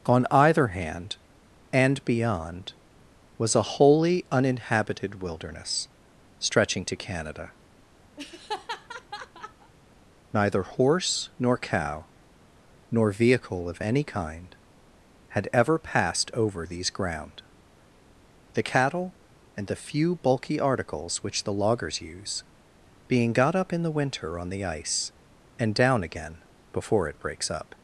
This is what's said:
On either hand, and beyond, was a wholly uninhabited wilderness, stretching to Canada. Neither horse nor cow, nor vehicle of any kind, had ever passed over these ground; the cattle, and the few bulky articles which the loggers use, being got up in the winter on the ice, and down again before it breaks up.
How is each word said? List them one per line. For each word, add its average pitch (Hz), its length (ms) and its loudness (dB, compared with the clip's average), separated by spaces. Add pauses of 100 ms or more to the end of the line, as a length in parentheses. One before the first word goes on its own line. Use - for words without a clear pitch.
On 123 240 6
either 147 380 6
hand, 87 480 -6 (560)
and 135 320 4
beyond, 92 680 -2 (640)
was 113 180 0
a 107 220 2
wholly 160 560 6
uninhabited 110 920 0
wilderness, 85 680 -8 (500)
stretching - 480 0
to 95 100 -4
Canada. 82 560 -10 (2750)
Neither 101 300 0
horse - 760 0
nor 123 200 2
cow, 78 500 -4 (840)
nor 110 220 2
vehicle 104 580 2
of 85 100 -12
any 120 220 0
kind, 85 540 -8 (760)
had 101 240 0
ever 151 240 4
passed - 560 -2
over 98 320 -2
these 87 240 -6
ground; 82 540 -6 (1120)
the 110 100 0
cattle, 175 520 0 (400)
and 98 120 -6
the 98 120 -4
few 170 360 0
bulky 131 440 0
articles 92 640 -2
which - 220 -6
the 104 100 -2
loggers 101 480 0
use, 87 420 -10 (640)
being 120 260 2
got 131 220 4
up 185 180 -2
in 170 120 -2
the 156 120 -4
winter 87 440 -4
on 87 100 -8
the 98 140 -4
ice, - 480 -6 (480)
and 110 160 0
down 127 260 4
again 82 400 -12 (300)
before 92 360 0
it 71 120 -10
breaks - 320 -6
up. - 340 -8